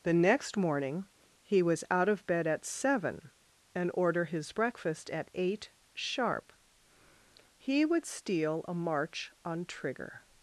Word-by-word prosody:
The 170 - +3
next 205 +8 +5
morning 155 -1 0 0.4
he 195 -3 +5
was 170 -2 +2
out 180 +2 +5
of 210 -3 +1
bed 170 -2 +2
at 155 -1 0
seven, 275 0 0 0.4
and 180 0 0
order 175 -1 +3
his 160 -3 -5
breakfast 220 -8 -2
at 160 -2 -5
eight 185 +3 -2 0.2
sharp. - - -1 1.0
He 280 +3 +3
would 335 -1 +3
steal 160 - -1
a 180 - -4
march 165 -2 -2
on 170 +1 -4
Trigger. - - -8
175 Hz, 140 wpm, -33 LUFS, 165-200 Hz, 1.0 s, next